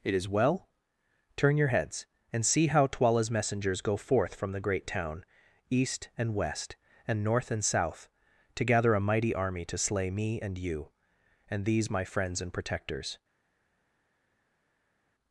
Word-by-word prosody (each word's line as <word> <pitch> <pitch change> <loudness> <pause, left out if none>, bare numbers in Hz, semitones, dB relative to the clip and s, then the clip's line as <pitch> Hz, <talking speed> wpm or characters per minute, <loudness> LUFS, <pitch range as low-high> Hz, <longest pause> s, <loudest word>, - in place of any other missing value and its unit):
"It - - 0
is 95 +1 0
well. 105 +2 +2 0.7
Turn 145 +1 +5
your 150 -1 +5
heads 130 - 0 0.3
and 115 -1 0
see 155 +7 +6
how 145 -2 +6
Twala's 115 -3 +3
messengers 100 -4 -1
go 105 -3 0
forth - - +1
from 100 -1 -5
the 100 - -4
great 95 -2 -2
town, 80 -6 -5 0.4
east 130 0 0
and 115 -2 -1
west, 100 -2 -4 0.3
and 105 -2 -1
north 120 +3 +1
and 110 -2 -2
south, - - +1 0.5
to - - 0
gather 115 -1 +5
a 100 - +2
mighty 110 +3 +2
army 95 -2 -3
to 90 - -6
slay 95 -2 +1
me 110 +3 -3
and 100 -4 -6
you, 80 -5 -6 0.6
and 100 -1 -4
these 110 -1 +2
my 95 -1 -1
friends 95 -2 -3
and 90 0 -9
protectors. - - -6
105 Hz, 155 wpm, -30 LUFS, 95-115 Hz, 0.7 s, see